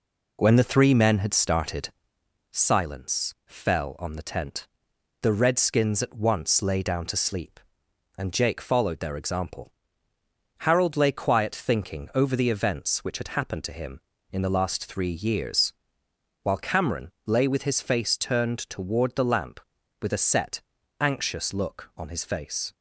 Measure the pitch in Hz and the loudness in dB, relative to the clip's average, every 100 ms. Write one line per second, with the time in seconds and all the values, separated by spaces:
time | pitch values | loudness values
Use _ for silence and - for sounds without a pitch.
0 | _ _ _ - 104 120 123 135 135 123 | _ _ _ 2 6 6 6 6 6 6
1 | 110 107 101 - - 82 76 73 - _ | 6 4 0 0 2 0 0 -6 -8 _
2 | _ _ _ _ _ - - 107 82 67 | _ _ _ _ _ -4 2 2 0 -8
3 | - - - - _ - - 85 71 - | -8 -6 -6 -10 _ -6 0 0 -2 -6
4 | 85 78 - 95 71 - - _ _ _ | -8 -8 -6 -6 -4 -10 -14 _ _ _
5 | _ _ 117 104 123 123 - - 110 104 | _ _ 0 4 2 2 0 2 2 0
6 | 123 - 110 98 76 - 95 95 95 87 | -4 0 0 0 0 0 2 0 0 -2
7 | 85 - - 92 76 - _ _ _ _ | -4 -4 -2 -4 -8 -16 _ _ _ _
8 | _ - 95 - 120 - - 123 101 80 | _ -6 -4 2 0 0 0 2 2 -2
9 | 80 73 - 90 87 - - _ _ _ | -4 -4 -4 -4 -4 -8 -16 _ _ _
10 | _ _ _ _ _ _ - 170 175 147 | _ _ _ _ _ _ 2 4 2 4
11 | 143 135 - 117 107 - - 113 - 73 | 2 2 2 2 2 -4 0 0 0 -8
12 | 71 131 139 127 123 104 110 76 - - | -4 0 2 2 2 2 0 -2 -4 -4
13 | 95 - - - 131 80 - 73 71 67 | -4 -6 -6 -6 -4 -6 -8 -8 -10 -10
14 | _ _ _ 95 95 95 92 - - - | _ _ _ -2 0 2 0 -4 -8 -4
15 | 90 82 107 104 62 - - _ _ _ | -2 -2 -2 -2 -2 0 -2 _ _ _
16 | _ _ _ _ 101 95 - - 170 71 | _ _ _ _ -4 -2 0 0 0 -2
17 | 73 _ - 117 135 135 143 131 - 120 | -8 _ 0 2 2 0 -2 -4 -2 -2
18 | 107 - - 120 120 117 - - 92 113 | 0 -4 -2 0 0 -4 -8 -8 -2 0
19 | 123 - 123 113 65 - _ _ _ _ | 0 0 2 0 -2 -14 _ _ _ _
20 | 101 104 - 127 - - _ _ _ _ | -4 -2 0 0 -2 -10 _ _ _ _
21 | 147 135 - - - 98 90 - - - | -2 -2 -4 -4 -6 -2 -4 -6 -20 -12
22 | 80 85 - 90 71 - - _ | -10 -8 -6 -6 -6 -8 -8 _